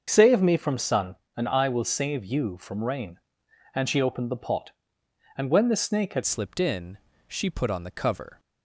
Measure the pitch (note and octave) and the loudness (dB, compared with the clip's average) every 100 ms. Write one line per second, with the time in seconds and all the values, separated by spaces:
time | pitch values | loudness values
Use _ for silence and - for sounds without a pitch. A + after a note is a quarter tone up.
0 | - - A3 A#3 F#3 E3+ - B2+ - A2 | 4 8 8 8 4 4 0 -4 0 0
1 | F#2 - _ - A#2 C3 C3+ A#2+ A#2 - | 0 -10 _ -4 0 0 2 0 -2 -4
2 | C#3+ C#3+ F#2+ C3+ A#2+ F#2 - G#2 A#2 C#3 | -4 -4 -4 -2 -2 -6 -8 -4 -4 -4
3 | F#2+ F2 _ _ _ _ _ C3+ C3 C#3+ | -8 -12 _ _ _ _ _ -4 0 2
4 | C3 - A#2+ B2 - A#2 - _ _ _ | 0 0 -6 -6 -4 -4 -4 _ _ _
5 | _ _ _ - C3+ E3+ A#3+ A3 - G#3 | _ _ _ -8 2 2 2 0 0 -2
6 | G3 C3+ - - G2+ - F3+ F#2+ F2 G2 | -2 -4 -4 -4 -6 -2 -2 -2 -8 -16
7 | _ _ _ - G3 - A#2 F#2 F2 - | _ _ _ -4 -4 -2 -2 -2 -6 -4
8 | B2+ F#2 - - _ _ | -2 -2 -10 -18 _ _